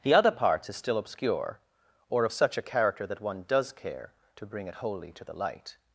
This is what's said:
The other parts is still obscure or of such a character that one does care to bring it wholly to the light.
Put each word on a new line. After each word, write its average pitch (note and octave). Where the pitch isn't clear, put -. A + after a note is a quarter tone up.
The C#3
other G#3+
parts F#2
is -
still A2+
obscure G2+
or A#2+
of G#2+
such -
a A#2
character G#2+
that G2
one G2
does C3
care C2+
to A2
bring G2+
it F2
wholly F#2
to -
the -
light. E2